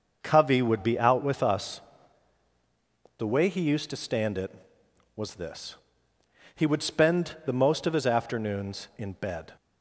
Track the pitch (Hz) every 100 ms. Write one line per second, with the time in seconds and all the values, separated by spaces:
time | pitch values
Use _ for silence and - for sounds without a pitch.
0 | _ _ - 156 139 127 120 110 117 113
1 | 117 127 139 135 123 101 - - - -
2 | _ _ _ _ _ _ _ _ _ _
3 | _ _ 110 131 190 180 156 147 - 135
4 | - 120 107 95 95 - - _ _ _
5 | _ - 104 - 82 67 - - _ _
6 | _ _ _ _ - - 156 147 - -
7 | 160 175 170 - - 127 135 151 170 160
8 | 123 117 - 120 107 101 98 98 - -
9 | 101 92 101 85 - - _ _